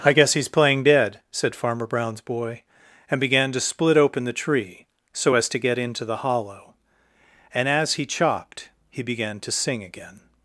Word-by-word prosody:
"I 145 - +7
guess 145 -2 +7
he's 145 -4 -1
playing 140 -4 +4
dead," 140 -8 +5
said - - -2
Farmer 115 -1 -4
Brown's 115 -1 -4
boy, 115 0 -7 0.5
and 140 -2 0
began 135 0 +3
to 130 -1 -3
split 160 +3 +2
open 140 -3 +4
the 120 -1 -4
tree, 120 - -3 0.3
so - - +2
as - - +4
to - - -2
get 125 -2 0
into 120 -1 -5
the 110 -1 -4
hollow. 110 -8 -5 0.8
And 125 +2 0
as 150 +2 +2
he 150 -3 -5
chopped, - - -2 0.2
he 130 - -9
began 115 -4 -5
to - - -8
sing 130 -7 -1
again. 90 - -18
125 Hz, 185 wpm, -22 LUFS, 115-140 Hz, 0.8 s, I